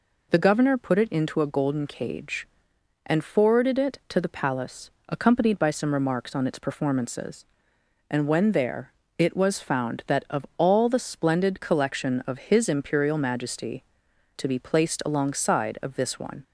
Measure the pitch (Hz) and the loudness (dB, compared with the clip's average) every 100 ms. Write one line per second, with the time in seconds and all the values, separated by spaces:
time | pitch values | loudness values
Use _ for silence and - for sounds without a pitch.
0 | _ _ _ 170 190 214 262 262 - 185 | _ _ _ 4 4 6 4 2 2 2
1 | 220 160 156 - 147 143 139 151 143 - | 2 0 -2 -2 0 0 0 -2 -6 -6
2 | 120 - 147 - - _ _ _ _ _ | -8 -8 -10 -12 -12 _ _ _ _ _
3 | - 156 - - 214 233 254 262 277 - | -2 -2 0 2 4 4 2 0 -2 -4
4 | _ 185 175 - 139 131 127 - - _ | _ -2 -2 -4 -4 -2 -6 -12 -20 _
5 | - 160 233 240 226 202 156 - 151 143 | -10 0 2 4 2 2 0 0 0 0
6 | 135 123 - 139 127 - - - 147 131 | 0 -2 -4 -4 -4 -4 -8 -2 -2 0
7 | 120 - - - _ _ _ _ _ _ | -2 -8 -10 -14 _ _ _ _ _ _
8 | _ 151 147 156 214 175 123 69 135 _ | _ -2 2 2 2 2 -2 -4 -12 _
9 | _ - 165 185 190 196 - 135 117 131 | _ 0 0 2 0 0 -2 -2 0 -6
10 | - 139 - 147 - - 175 208 240 247 | -2 -2 -2 -8 -8 0 4 4 4 0
11 | - - 165 165 190 190 - 160 139 - | -4 -2 0 2 0 -2 0 0 0 -2
12 | 135 127 - 127 - 226 226 143 - 147 | -2 -2 -4 -8 2 2 2 -2 0 0
13 | 143 156 131 123 123 - 117 127 _ _ | 0 0 -2 -2 -6 -8 -10 -10 _ _
14 | _ _ _ - 139 127 - 160 160 - | _ _ _ -8 -4 -4 0 0 2 -2
15 | - 147 139 135 - 160 110 - 135 135 | -2 -2 -2 -2 0 0 0 -6 -8 -4
16 | 127 - - 139 - | -4 -4 -10 -12 -16